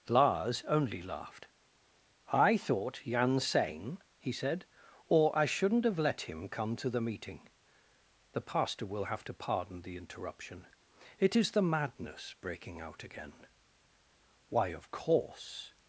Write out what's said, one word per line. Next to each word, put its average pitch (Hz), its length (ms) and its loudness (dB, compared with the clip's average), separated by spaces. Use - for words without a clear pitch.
Lars 120 580 4
only 120 340 0
laughed. 80 460 -10
"I 165 300 6
thought 113 480 -2
Jan 123 340 4
sane," 104 600 0
he - 140 -4
said, 151 340 -4
"or 156 300 4
I 151 80 4
shouldn't 214 400 2
have 202 140 0
let 151 220 0
him 85 280 -8
come 110 280 -2
to - 120 -2
the 117 120 0
meeting. 104 480 -8
The - 80 -2
pastor - 440 -2
will 101 200 -4
have 104 200 -4
to - 80 -8
pardon 90 480 -4
the 90 160 -10
interruption. 87 680 -12
It 196 180 4
is 226 160 4
the 208 100 4
madness 156 760 -2
breaking 85 400 -10
out 80 240 -12
again." - 440 -14
"Why 107 200 0
of - 240 -10
course!" - 840 -2